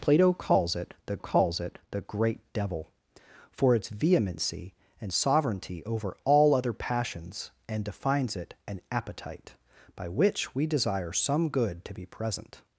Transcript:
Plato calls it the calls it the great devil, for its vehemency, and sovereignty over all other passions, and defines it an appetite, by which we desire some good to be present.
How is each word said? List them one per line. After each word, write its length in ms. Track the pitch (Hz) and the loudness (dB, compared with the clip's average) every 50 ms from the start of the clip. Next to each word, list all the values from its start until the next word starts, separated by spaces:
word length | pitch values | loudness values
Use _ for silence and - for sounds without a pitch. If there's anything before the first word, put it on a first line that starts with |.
Plato 320 | - - 147 160 185 185 175 | 4 6 6 6 6 6 4
calls 420 | - - - 113 98 87 85 - | 2 2 4 4 4 4 0 -2
it 180 | 87 87 - - _ _ | -4 -6 -8 -12 _ _
the 120 | - 101 | -6 -6
calls 420 | 95 - - - 95 92 85 87 - | -6 -4 0 2 4 4 4 0 -4
it 180 | 87 - _ - _ _ | -6 -6 _ -12 _ _
the 120 | - 101 | -6 -6
great 380 | 92 - - 101 113 113 113 - _ _ _ | -6 -4 -2 0 0 0 0 -2 _ _ _
devil, 380 | 110 104 95 90 80 78 _ _ _ _ _ _ - _ - - - - _ | -4 -2 -2 -4 -6 -6 _ _ _ _ _ _ -20 _ -20 -20 -20 -20 _
for 240 | _ - 139 127 123 | _ 2 4 4 4
its 140 | 110 - - | 4 2 -4
vehemency, 840 | 107 104 143 175 185 147 107 92 87 - - - - 85 87 92 _ _ _ _ _ _ | -4 0 2 4 4 4 4 0 -2 -4 -6 -6 -6 -8 -10 -12 _ _ _ _ _ _
and 100 | 113 98 | -8 -4
sovereignty 720 | - - - 139 139 156 156 131 104 92 - - 92 85 - | -4 0 2 4 4 4 2 2 -4 -4 -6 -8 -10 -8 -4
over 320 | 107 117 110 107 95 - _ _ | -4 -4 -2 -2 -4 -6 _ _
all 300 | - 143 147 151 151 143 | 4 6 6 6 6 4
other 200 | 127 120 123 107 | 4 0 -2 -4
passions, 800 | - - - 123 120 117 - - 87 82 87 92 - - - _ _ _ | -4 -4 -2 -2 -2 -2 -4 -6 -10 -10 -10 -10 -10 -12 -12 _ _ _
and 160 | - 110 107 101 | -6 -4 -4 -4
defines 520 | 101 - - - 135 139 143 135 117 - | -4 -8 -4 -2 0 0 0 0 -2 -4
it 180 | 92 82 _ - _ _ | -6 -8 _ -12 _ _
an 140 | - 101 90 _ _ | -10 -10 -10 _ _
appetite, 640 | 120 120 - - 90 - - 82 80 - _ - - _ _ _ _ - - - _ | -6 -4 -4 -4 -10 -10 -10 -10 -12 -12 _ -20 -20 _ _ _ _ -20 -20 -20 _
by 120 | - 92 | -8 -8
which 480 | 87 90 110 180 208 - - - - _ | -4 0 2 2 2 2 -2 -8 -4 _
we 120 | 135 151 | -2 -2
desire 440 | 156 156 131 - 113 98 95 90 82 | 0 0 0 0 0 0 -2 -4 -4
some 380 | - - - - 139 156 170 151 | -4 -4 -2 0 0 0 0 0
good 340 | - 135 120 101 85 85 _ | 0 0 0 0 -2 -6 _
to 80 | - 92 | -12 -10
be 120 | - 95 | -10 -12
present. 560 | _ - - 110 113 101 - - - - - _ _ _ | _ -8 -6 -4 -4 -4 -6 -10 -14 -20 -20 _ _ _